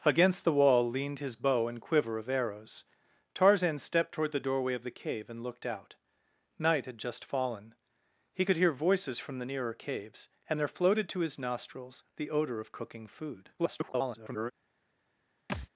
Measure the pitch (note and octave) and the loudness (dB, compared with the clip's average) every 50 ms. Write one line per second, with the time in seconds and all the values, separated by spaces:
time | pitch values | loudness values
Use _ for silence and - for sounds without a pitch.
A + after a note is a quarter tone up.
0 | - D#3 C#3 D3+ F3 F#3+ F3+ - - E3+ D3 C#3+ C#3 C#3 B2+ B2 A#2+ A#2+ A#2+ C3+ | 4 4 6 6 6 4 4 2 2 2 6 6 8 8 8 6 4 2 0 -2
1 | C#3 C#3+ D3 C#3 D3 C#3 A#2 _ B2+ C#3 C3 A#2+ A2+ A#2 A#2+ A#2 - - D#3+ D3+ | -4 -4 -4 -4 -6 -6 -6 _ 0 2 2 2 0 0 -4 -8 -4 2 2 2
2 | B2+ A#2 A2+ A2 G#2+ A#2+ C3 C3 B2 A2 G2+ G#2+ A2 A2+ - - - _ _ _ | 2 2 -4 -4 -4 -2 0 0 0 -2 -4 -8 -14 -16 -16 -18 -18 _ _ _
3 | _ _ _ _ _ _ _ - F#3 G3 G#3 F3 F3+ E3+ D3+ C#3+ - - - E3+ | _ _ _ _ _ _ _ 6 6 8 8 6 2 0 0 -2 -6 0 2 0
4 | E3 - - - D#3 D3+ D3 C#3 - C3+ C3+ C3+ B2+ B2+ B2+ A#2 A2 B2 - - | 0 0 -2 -2 -2 0 0 -2 -2 0 0 0 0 -2 -2 -2 -4 -8 -10 -6
5 | - D#3+ C3 A2 G#2+ - A#2 A#2 A#2 B2 A#2 _ - B2 A2 G2 G2 _ - _ | -6 -4 -4 -4 -6 -8 -10 -8 -6 -8 -8 _ -6 -6 -6 -6 -10 _ -20 _
6 | _ _ _ _ _ _ _ _ _ _ _ - D#3 E3 E3 C#3 A2+ B2+ A#2+ A2 | _ _ _ _ _ _ _ _ _ _ _ -2 0 0 0 0 -2 -6 -10 -6
7 | - B2+ A#2 - - - - C3+ B2+ B2+ A#2 G2+ G#2+ A2+ - _ _ _ _ _ | -6 -6 -6 -6 -8 -4 -2 -2 -2 -2 -4 -8 -12 -18 -20 _ _ _ _ _
8 | _ _ _ _ _ _ _ - F#3 F3+ F3+ D#3+ F3+ E3+ C#3 B2+ D3+ F3 G3 F3+ | _ _ _ _ _ _ _ -2 0 0 2 2 2 2 2 2 2 2 2 2
9 | - C#3+ A#2+ - - - C3+ B2+ B2 B2+ C#3 C3+ B2+ A#2 A2+ - - - C3+ G#2+ | 0 -6 -6 -6 -8 -8 -8 -6 -6 -6 -4 -4 -4 -4 -6 -6 -6 -6 -6 -6
10 | G2+ A2 - - - - _ _ _ - D#3 D3+ D3+ C#3 - - F3+ F#3 G#3 G#3+ | -6 -10 -12 -14 -14 -14 _ _ _ -4 -2 -2 -2 -4 -2 2 4 4 4 4
11 | G3+ - - F#3 E3+ D#3 - - C3 B2 B2 A#2+ - - - C3+ B2+ B2+ B2+ - | 0 -2 -2 -2 -2 -2 -4 -4 -4 -4 -4 -4 -6 -10 -10 -12 -12 -12 -16 -20
12 | _ _ _ - D3+ D3 D#3 D3+ D#3 C#3 A#2+ G#2+ A2 - - - B2 - - A2+ | _ _ _ -8 -6 -2 0 0 0 0 -2 -6 -6 -8 -8 -10 -10 -10 -10 -14
13 | A2 G#2+ - - D#3 D3+ A#2 F#2+ - - _ _ E3+ - - - - - - B2+ | -14 -14 -12 -10 -10 -10 -10 -12 -16 -20 _ _ -2 -2 0 -4 -6 -2 -2 -2
14 | C3 B2+ A2 A2+ A2+ - A#2+ G#2+ A2 B2 _ _ _ _ _ _ _ _ _ _ | -2 -2 -6 -10 -10 -8 -6 -6 -6 -6 _ _ _ _ _ _ _ _ _ _
15 | _ _ _ _ _ _ _ _ _ - - - B1+ _ _ | _ _ _ _ _ _ _ _ _ -8 -8 -8 -8 _ _